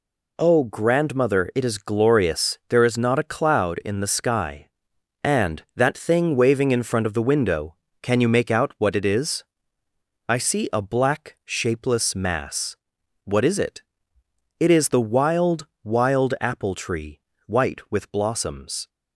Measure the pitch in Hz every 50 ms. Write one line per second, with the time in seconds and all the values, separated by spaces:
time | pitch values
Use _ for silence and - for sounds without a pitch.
0 | _ _ _ _ _ _ _ - 160 170 170 156 135 107 - - 107 117 123 139
1 | 156 143 131 135 127 110 101 95 90 85 _ 139 127 123 107 - _ - 104 104
2 | 107 113 117 110 92 82 78 - - - - _ _ _ 123 120 117 120 110 117
3 | 117 123 131 147 151 _ - - 160 156 151 120 92 87 85 - - - 101 98
4 | 101 98 - - - 127 117 110 90 76 71 73 78 _ _ _ _ _ _ _
5 | _ _ _ _ - 143 147 127 101 85 78 78 - _ _ - 120 135 - -
6 | - - 170 175 170 170 147 123 123 131 143 131 139 139 127 120 117 - - 113
7 | 110 110 104 117 113 127 143 151 123 98 82 76 76 80 _ _ _ _ _ _
8 | - - 123 123 123 117 113 120 117 - 113 113 131 139 - _ 110 101 92 104
9 | 95 101 98 117 151 165 - - _ _ _ _ _ _ _ _ _ _ _ _
10 | _ _ _ _ _ - 117 127 - - - 107 - - - 107 101 92 117 120
11 | 131 135 147 - _ - _ _ _ - - - - 117 117 113 - 131 120 113
12 | - - - 98 92 92 85 78 71 73 - - - - - _ _ _ _ _
13 | _ _ _ _ _ 95 98 107 117 156 202 185 92 - _ - _ _ _ _
14 | _ _ _ _ _ _ _ _ _ _ _ _ 156 170 170 160 143 - - 127
15 | 117 107 110 127 139 156 165 170 175 175 170 156 - _ _ _ _ 107 113 120
16 | 120 131 135 135 131 127 - - - 120 120 _ - 101 92 - - - 92 80
17 | 76 76 76 _ _ _ _ _ _ - 101 123 131 104 - - - _ 107 98
18 | - _ - 101 104 107 117 - - 82 71 67 67 - - - - _ _ _
19 | _ _ _